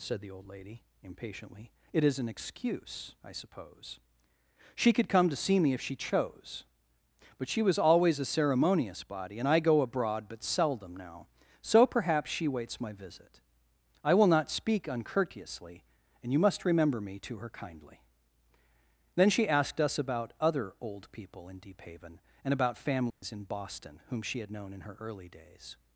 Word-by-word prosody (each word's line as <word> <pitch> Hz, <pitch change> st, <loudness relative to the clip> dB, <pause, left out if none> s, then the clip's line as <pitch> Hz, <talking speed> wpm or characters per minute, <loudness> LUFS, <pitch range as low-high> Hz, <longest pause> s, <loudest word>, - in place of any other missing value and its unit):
said 100 Hz, -, -6 dB
the 100 Hz, -2 st, -14 dB
old 95 Hz, 0 st, -17 dB
lady, 100 Hz, +4 st, -16 dB, 0.2 s
impatiently. 110 Hz, +4 st, -13 dB, 0.2 s
"It 160 Hz, -, +2 dB
is 140 Hz, -2 st, +3 dB
an 120 Hz, -3 st, -3 dB
excuse, 110 Hz, -, -8 dB
I -, -, -16 dB
suppose. -, -, -13 dB, 0.8 s
She 235 Hz, -, +5 dB
could 235 Hz, -, +1 dB
come 180 Hz, -2 st, +5 dB
to 145 Hz, -, -4 dB
see 195 Hz, +9 st, +2 dB
me 145 Hz, -6 st, +3 dB
if 125 Hz, -, -5 dB
she 135 Hz, -, -5 dB
chose, -, -, -4 dB, 0.7 s
but 130 Hz, -, -6 dB
she 225 Hz, -, -1 dB
was 190 Hz, -6 st, +3 dB
always 165 Hz, -1 st, +5 dB
a 140 Hz, -, -2 dB
ceremonious 140 Hz, -, +1 dB
body, 95 Hz, +1 st, -10 dB
and 130 Hz, -, -2 dB
I 160 Hz, +3 st, +5 dB
go 160 Hz, -2 st, +4 dB
abroad 115 Hz, -4 st, -3 dB
but 115 Hz, +1 st, -15 dB
seldom 120 Hz, -, -1 dB
now; 85 Hz, -3 st, -16 dB, 0.3 s
so 225 Hz, +3 st, +7 dB
perhaps 175 Hz, -, -1 dB
she 165 Hz, -, -2 dB
waits 125 Hz, -5 st, -5 dB
my 115 Hz, -3 st, -6 dB
visit. 95 Hz, -10 st, -18 dB, 0.6 s
I 155 Hz, +4 st, +5 dB
will 210 Hz, +1 st, +7 dB
not 160 Hz, -3 st, +4 dB
speak 220 Hz, -4 st, -2 dB
uncourteously, 115 Hz, -, -5 dB, 0.4 s
and 120 Hz, -, -6 dB
you 145 Hz, -, +3 dB
must 200 Hz, +1 st, +2 dB
remember 155 Hz, -8 st, +3 dB
me 100 Hz, -1 st, -10 dB
to 120 Hz, +2 st, -10 dB
her 115 Hz, +3 st, -11 dB
kindly." 80 Hz, -9 st, -16 dB, 1.1 s
Then 185 Hz, +3 st, +6 dB
she 215 Hz, +2 st, +2 dB
asked 145 Hz, +1 st, +1 dB
us 150 Hz, -1 st, +1 dB
about 125 Hz, -5 st, -4 dB
other 145 Hz, -, 0 dB
old 100 Hz, -5 st, -11 dB
people 95 Hz, -5 st, -16 dB
in 95 Hz, 0 st, -15 dB
Deephaven, 85 Hz, -2 st, -18 dB, 0.2 s
and 135 Hz, -, 0 dB
about 125 Hz, -4 st, 0 dB
families 130 Hz, -5 st, -4 dB
in 105 Hz, -2 st, -11 dB
Boston 95 Hz, -6 st, -10 dB
whom 120 Hz, -4 st, -6 dB
she 125 Hz, +5 st, -4 dB
had 105 Hz, -3 st, -10 dB
known 100 Hz, -2 st, -11 dB
in 95 Hz, -, -15 dB
her 105 Hz, -2 st, -14 dB
early 105 Hz, -5 st, -12 dB
days. 80 Hz, +1 st, -18 dB
120 Hz, 175 wpm, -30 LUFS, 100-155 Hz, 1.1 s, so